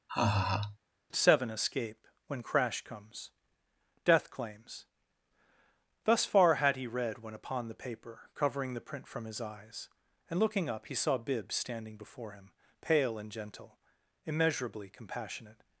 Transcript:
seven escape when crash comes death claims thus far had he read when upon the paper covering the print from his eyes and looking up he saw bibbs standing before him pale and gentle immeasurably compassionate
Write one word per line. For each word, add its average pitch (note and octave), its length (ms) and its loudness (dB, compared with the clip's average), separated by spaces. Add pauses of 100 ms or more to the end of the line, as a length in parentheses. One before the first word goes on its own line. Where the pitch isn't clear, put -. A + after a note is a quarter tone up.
(1120)
seven C3 360 6
escape A2 580 -4 (200)
when C3 140 -6
crash B2+ 440 -2
comes A2 460 -14 (760)
death E3 240 6
claims A2 560 -10 (1200)
thus A3 180 6
far F3+ 300 8
had C3+ 240 2
he B2+ 100 -6
read A#2 300 -2
when A2 160 -10
upon A#2+ 340 -6
the A2 80 -8
paper - 580 -10
covering C3 420 0
the A#2 60 -4
print - 240 -10
from A2+ 200 -8
his A2 160 -8
eyes G#2+ 480 -10 (400)
and E3+ 100 -2
looking G3+ 300 2
up A2 160 -4
he C3 100 -8
saw C3+ 220 2
bibbs A2+ 380 -4
standing A2 420 -6
before G#2+ 340 -12
him G2 220 -18 (260)
pale C3 380 2
and G#2+ 120 -8
gentle G#2+ 480 -10 (480)
immeasurably C3 640 -2
compassionate A2 760 -10 (160)